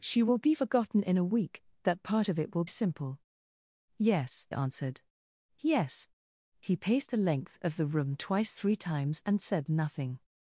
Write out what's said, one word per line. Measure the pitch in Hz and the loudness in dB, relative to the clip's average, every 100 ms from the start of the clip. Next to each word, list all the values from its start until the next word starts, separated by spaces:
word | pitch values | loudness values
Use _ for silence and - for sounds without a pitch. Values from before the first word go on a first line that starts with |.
She | - 233 | 2 2
will | 226 240 | 4 4
be | 302 | 4
forgotten | 311 269 247 220 208 | 2 2 2 2 0
in | 190 180 | 2 2
a | |
week. | 180 233 160 - - _ | 2 0 -2 -8 -20 _
That | - 180 | -2 -2
part | - 220 208 | 0 0 2
of | 160 | 0
it | - | -2
will | 170 | -2
simple." | 170 - 202 - 139 139 _ _ _ _ _ _ _ _ | -2 0 -2 -2 -8 -8 _ _ _ _ _ _ _ _
"Yes," | 214 180 127 - - | 2 2 -2 -8 -6
answered. | - 135 - 135 131 _ _ _ _ _ _ | -4 -4 -2 -6 -8 _ _ _ _ _ _
"Yes." | 311 294 143 - - _ _ _ _ _ | 0 0 0 -6 -12 _ _ _ _ _
He | - 180 | -2 -2
paced | 190 254 - | 2 0 0
the | 220 | 0
length | 190 139 - - | 2 0 -4 -6
of | 175 156 | -6 -2
the | 147 | 0
room | 151 139 139 | 0 -2 -4
twice | - 196 220 | -2 0 0
three | - 202 214 | -2 0 0
times | 175 151 143 151 - | -2 -2 -2 -2 0
and | 202 | 0
said | - 175 143 | 0 -2 0
nothing. | 160 156 - 131 131 _ _ | 0 0 -2 -6 -6 _ _